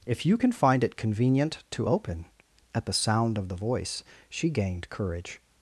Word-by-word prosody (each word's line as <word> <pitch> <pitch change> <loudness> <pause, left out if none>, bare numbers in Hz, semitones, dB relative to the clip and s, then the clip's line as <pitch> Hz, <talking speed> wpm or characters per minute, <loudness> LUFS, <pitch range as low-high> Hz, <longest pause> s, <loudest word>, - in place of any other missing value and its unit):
"If 120 +1 -3
you 200 +8 +5
can 250 +1 +4
find 135 - +4
it - - 0
convenient 130 +7 +1
to - - -2
open" 85 -1 -1 0.5
At - - -2
the - - -4
sound 115 0 +3
of 95 -3 -4
the 95 - -7
voice 105 0 -3 0.3
she 165 - -1
gained 95 - -3
courage. 85 -5 -6
115 Hz, 180 wpm, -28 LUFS, 95-135 Hz, 0.5 s, you